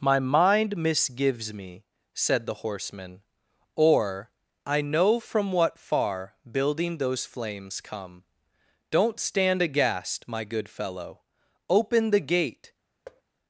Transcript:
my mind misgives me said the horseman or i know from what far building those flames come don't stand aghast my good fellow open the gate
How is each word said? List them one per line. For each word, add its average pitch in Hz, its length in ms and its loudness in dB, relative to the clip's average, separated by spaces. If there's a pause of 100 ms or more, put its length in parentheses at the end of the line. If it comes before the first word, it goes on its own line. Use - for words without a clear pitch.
my 135 140 6
mind 185 580 4
misgives 131 760 0
me 95 300 -12 (320)
said 117 320 -2
the 113 180 -8
horseman 95 560 -8 (540)
or 110 560 2 (340)
i 147 160 0
know 170 380 2
from 202 320 -2
what 170 260 2
far 101 600 -2 (140)
building 147 460 -2
those 131 300 -2
flames 101 540 -8
come 90 420 -12 (680)
don't 208 300 2
stand 185 420 0
aghast 131 680 -2
my 113 160 -6
good 107 260 -4
fellow 92 520 -8 (480)
open 220 400 2
the 202 100 4
gate 156 520 -2 (800)